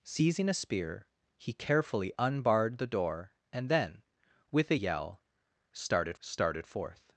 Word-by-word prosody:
Seizing 170 +5 +2
a - - +3
spear, 95 - -3 0.3
he 120 - -7
carefully 120 -9 +1
unbarred 120 -3 +3
the 130 - -2
door, 90 -4 -2 0.2
and 125 +1 -4
then, 160 -1 +2 0.5
with 155 +2 +3
a - - +7
yell, 150 - -1 0.5
started 85 0 0
started 80 0 -1
forth. - - -8
125 Hz, 135 wpm, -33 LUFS, 95-155 Hz, 0.5 s, a